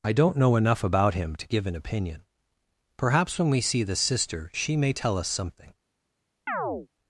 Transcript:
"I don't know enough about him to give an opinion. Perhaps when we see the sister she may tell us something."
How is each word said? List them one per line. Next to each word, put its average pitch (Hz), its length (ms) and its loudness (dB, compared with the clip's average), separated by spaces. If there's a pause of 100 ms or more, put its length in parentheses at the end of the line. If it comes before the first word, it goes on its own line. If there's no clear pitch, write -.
"I 110 100 0
don't 131 220 4
know 127 200 6
enough 113 280 4
about 98 300 4
him 82 220 -4
to - 120 -14
give 104 200 -2
an 87 80 -4
opinion. 85 480 -6 (760)
Perhaps 147 400 0
when 165 140 2
we 131 100 2
see 117 220 -2
the 95 120 -2
sister 85 560 -4
she - 240 -4
may 139 180 0
tell 107 260 -2
us 87 100 -4
something." - 460 -8 (1400)